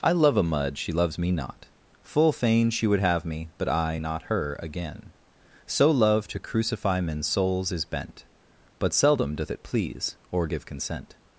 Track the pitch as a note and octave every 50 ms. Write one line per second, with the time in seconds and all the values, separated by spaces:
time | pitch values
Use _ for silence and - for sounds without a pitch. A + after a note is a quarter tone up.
0 | - - F3+ F3 D#3 D3 C3 G#2+ F2 E2 D#2 D2 C#2+ C#2+ C#2+ - - - D#2+ E2
1 | F2 E2 D#2 - F2 F2 F2+ D2+ C2 - - _ - _ _ _ _ _ _ _
2 | _ - - D3 D#3+ D#3+ C#3+ - - A2+ A2+ A2+ A#2 A2+ A2+ - A#2 G#2 G2+ G2
3 | G2+ F2+ F2 E2+ D#2+ E2+ D#2 D#2 E2 D#2+ - - F#2+ C#2+ C#2+ E2 D#2+ D#2+ D#2+ D#2+
4 | D#2 D#2+ D#2+ D#2+ - - A2 G2 D2+ D2 D2 - - D#2+ D2 F2 F2 D#2 D#2+ -
5 | - - - _ _ _ _ _ _ _ - - _ - - - C#3 D#3+ D#3 C3
6 | A2 G#2+ G#2+ A2 G#2 - - F#2+ - - - A2+ A2+ - A2+ - - G2+ F#2 F#2
7 | F2+ E2 D#2 D2+ D2+ - - G2+ F#2 F#2+ F#2 F#2 F#2+ - F#2 E2+ D#2+ _ - C#2+
8 | C#2 - - - - _ _ _ _ _ _ _ _ _ _ _ G2+ F#2 - -
9 | - D3 D3+ A#2 - C#2+ D2+ D2+ D#2 - - - - - - A#2 F#2 D2 - D2+
10 | - - - _ _ _ - F2+ E2+ D#2 D#2+ D2 - - C#2+ C#2 - - E2+ C2+
11 | G#1+ _ - _ _ _ _